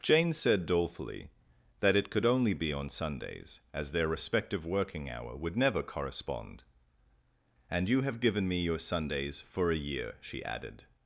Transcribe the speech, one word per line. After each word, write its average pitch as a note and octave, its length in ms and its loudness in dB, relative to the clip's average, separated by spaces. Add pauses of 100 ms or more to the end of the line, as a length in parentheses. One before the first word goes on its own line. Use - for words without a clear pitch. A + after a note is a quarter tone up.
Jane D#3+ 320 4
said G#2 320 4
dolefully D#2 640 0 (500)
that G2 160 6
it G2+ 140 4
could G#2+ 160 2
only A#2+ 280 4
be D2+ 200 0
on C#2+ 160 -4
Sundays, G1+ 720 -8 (120)
as D2 180 -4
their E2 160 2
respective E2 580 0
working E2+ 440 -2
hour A#1+ 260 -8
would E2 200 -2
never A2+ 280 2
correspond C2+ 800 -6 (1040)
"And F2+ 180 0
you C3 140 4
have C3 180 -2
given G#2 280 2
me F2+ 140 2
your E2 180 0
Sundays C#2+ 640 -2
for F2 300 0
a E2 40 2
year," C#2 440 -4
she - 240 -10
added. - 420 -8 (200)